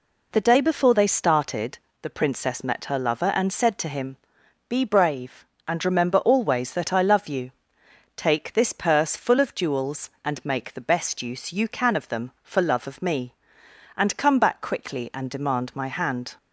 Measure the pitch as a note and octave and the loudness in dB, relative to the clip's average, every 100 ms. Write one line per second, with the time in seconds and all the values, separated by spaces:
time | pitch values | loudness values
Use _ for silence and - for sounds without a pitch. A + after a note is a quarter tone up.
0 | _ _ _ A3 A3 B3+ C#4+ - B3+ G#3+ | _ _ _ 0 4 4 4 2 4 4
1 | G3+ - F3 D#3 C#3 A2+ A#2 - _ _ | 2 2 2 2 2 -4 -6 -8 _ _
2 | D3+ - D3 B2+ C3 A#2+ C3 - - C#3 | -12 -2 -2 0 -4 -4 -6 -6 -4 -2
3 | B2+ A#2 F#3 - F#3+ - A#3+ G3+ D#3 C#3 | 0 0 0 0 -2 0 0 0 -6 -6
4 | C3 C3+ _ _ _ _ _ B3+ B3+ G#3 | -6 -10 _ _ _ _ _ -2 4 4
5 | E3+ C3+ B2+ - _ _ - E3 F#3 F3+ | 4 0 -10 -16 _ _ -6 -2 0 2
6 | F3 F#3 - C4 F3+ B2+ B2+ F3 E3+ F#3 | 4 4 4 4 2 0 -2 -4 0 0
7 | F#3+ G#3 - C3+ B2+ _ _ _ _ _ | 2 2 0 -6 -6 _ _ _ _ _
8 | _ - E3+ D#3 - - A#3+ - F3 D3+ | _ -4 0 0 0 0 0 -2 2 2
9 | D#3+ - - B3 C#4 - E3 C#3 C3+ D3+ | 2 -4 0 2 2 -2 -2 0 -2 -6
10 | - _ D3 D3 D3 C3 - - - E3 | -12 _ -4 -4 -4 -4 -6 -12 -2 0
11 | - - B2 B2+ - F3 A3 - B3 F3+ | 0 -8 -8 -8 -8 -4 -4 0 0 0
12 | - A2+ B2 _ _ G3+ E3+ B2 - - | -2 -6 -6 _ _ -2 2 0 -2 -6
13 | F3+ D3 B2 _ _ _ - - - - | -2 -2 -4 _ _ _ -20 -20 -16 -2
14 | G3+ - C#4+ C4+ G#3 - - - - C3 | -2 2 2 4 2 0 -6 -6 -6 -8
15 | A#2+ C3+ C3 C3 C#3+ B2+ B2 C#3 C3+ D3 | -8 -6 -6 -4 -2 -2 -2 -6 -8 -4
16 | D#3+ B2 B2 - _ | -4 -4 -8 -16 _